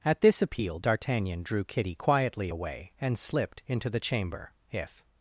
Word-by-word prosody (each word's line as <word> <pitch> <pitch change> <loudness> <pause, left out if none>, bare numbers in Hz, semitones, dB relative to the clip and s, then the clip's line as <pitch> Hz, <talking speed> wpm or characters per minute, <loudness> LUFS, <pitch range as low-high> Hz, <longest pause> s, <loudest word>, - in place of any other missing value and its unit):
At 155 0 +3
this 215 -1 +9
appeal 100 - -1
D'Artagnan 100 -4 0
drew 100 +2 -1
Kitty 95 -6 -2
quietly 125 - +2
away, 85 +1 -7
and 130 -3 0
slipped - - -1
into 120 -4 -1
the 120 - -1
chamber. 100 -9 -3 0.2
If - - -7
110 Hz, 160 wpm, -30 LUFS, 90-125 Hz, 0.2 s, this